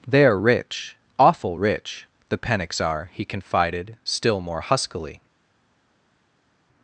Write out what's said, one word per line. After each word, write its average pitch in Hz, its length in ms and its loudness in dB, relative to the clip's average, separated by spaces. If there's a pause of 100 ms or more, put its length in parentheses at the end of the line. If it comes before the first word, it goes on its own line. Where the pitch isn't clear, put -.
"They're 127 320 6
rich, - 580 -2 (220)
awful 127 400 4
rich, - 500 -4 (220)
the 107 100 -2
Pennocks 101 420 -4
are," 80 340 -4
he 110 100 -6
confided 90 800 -4
still 104 380 -2
more 82 180 -6
huskily. - 640 -4 (1600)